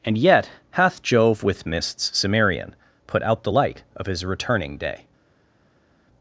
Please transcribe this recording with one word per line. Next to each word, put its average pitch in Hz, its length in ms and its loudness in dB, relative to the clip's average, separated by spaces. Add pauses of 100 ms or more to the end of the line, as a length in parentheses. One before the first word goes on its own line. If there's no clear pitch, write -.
And 110 140 -2
yet 135 320 4 (220)
hath - 320 0
Jove 113 400 2
with 98 220 -2
mists - 540 -6
Cimmerian 98 560 0 (320)
Put - 160 -2
out 110 200 -2
the 101 80 -2
light 117 360 -2 (100)
of - 120 -10
his 90 180 -6
returning 92 520 -4
day. - 300 -8 (1160)